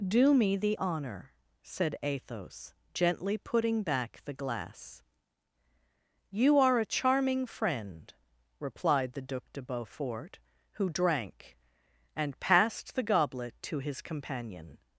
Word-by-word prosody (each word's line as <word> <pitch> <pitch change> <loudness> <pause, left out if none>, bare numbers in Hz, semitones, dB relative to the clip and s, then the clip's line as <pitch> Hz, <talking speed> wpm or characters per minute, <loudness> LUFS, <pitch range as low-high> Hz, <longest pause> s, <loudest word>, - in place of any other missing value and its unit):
"Do 245 +9 +6
me 205 -7 +5
the 210 +2 0
honor," 145 - -4 0.3
said 160 -6 -2
Athos, 130 -8 -6 0.2
gently 180 +4 +1
putting 225 -1 0
back 130 - -2
the 145 - -7
glass. 130 - -7 1.3
"You 265 +9 +5
are 260 -3 +6
a 225 - +2
charming 260 +1 +2
friend," 110 - -4 0.5
replied 130 -2 0
the 135 -2 -7
Duc 130 -1 -7
de 140 - -8
Beaufort, 125 -1 -6 0.4
who 195 -2 0
drank, 155 - -1 0.6
and 145 -3 -3
passed 190 +8 +4
the 255 - +1
goblet 135 - +1
to 150 - -4
his 140 -1 -5
companion. 120 - -8
150 Hz, 120 wpm, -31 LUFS, 125-215 Hz, 1.3 s, Do